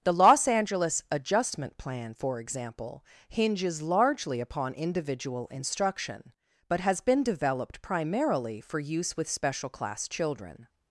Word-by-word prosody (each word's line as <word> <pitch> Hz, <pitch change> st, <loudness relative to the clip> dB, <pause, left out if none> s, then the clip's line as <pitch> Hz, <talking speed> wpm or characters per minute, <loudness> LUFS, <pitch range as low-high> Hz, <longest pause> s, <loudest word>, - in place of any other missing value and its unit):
The 180 Hz, -, +4 dB
Los 260 Hz, +11 st, +9 dB
Angeles 200 Hz, -8 st, +2 dB
Adjustment 150 Hz, -, 0 dB
Plan, 120 Hz, -4 st, -8 dB
for 130 Hz, 0 st, -3 dB
example, 115 Hz, -1 st, -8 dB, 0.2 s
hinges 190 Hz, -8 st, 0 dB
largely 180 Hz, -, +3 dB
upon 130 Hz, +2 st, -4 dB
individual 140 Hz, -6 st, -4 dB
instruction, 190 Hz, +9 st, -3 dB, 0.3 s
but 175 Hz, 0 st, +1 dB
has 190 Hz, 0 st, +1 dB
been 255 Hz, +2 st, +4 dB
developed 140 Hz, -, -2 dB
primarily 160 Hz, -, -1 dB
for 160 Hz, -, -5 dB
use 160 Hz, +4 st, -3 dB
with 160 Hz, -1 st, -4 dB
special 135 Hz, -1 st, -2 dB
class 105 Hz, -2 st, -5 dB
children. 115 Hz, -, -5 dB
155 Hz, 125 wpm, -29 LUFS, 130-190 Hz, 0.3 s, Los